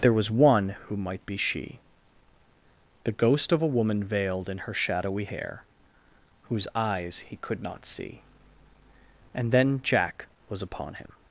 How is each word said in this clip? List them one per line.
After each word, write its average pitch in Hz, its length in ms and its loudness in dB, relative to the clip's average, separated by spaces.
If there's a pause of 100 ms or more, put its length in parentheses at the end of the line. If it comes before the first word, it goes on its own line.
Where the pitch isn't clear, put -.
There 127 100 8
was 107 200 2
one 110 420 6 (140)
who 104 100 -4
might 95 300 -6
be 101 100 -6
she, - 420 -4 (1200)
the 117 80 -2
ghost 120 400 2
of 160 100 2
a 160 60 2
woman 110 360 0
veiled 98 460 -2
in 95 100 -6
her - 140 -10
shadowy 98 520 -2
hair, - 360 -8 (880)
whose 110 240 -2
eyes 98 560 -2
he 104 60 -10
could - 260 -6
not - 240 -10
see. - 380 -8 (1120)
And 117 160 0
then 131 320 4
Jack 90 420 0 (240)
was 98 140 -4
upon 85 320 -8
him. - 140 -14 (220)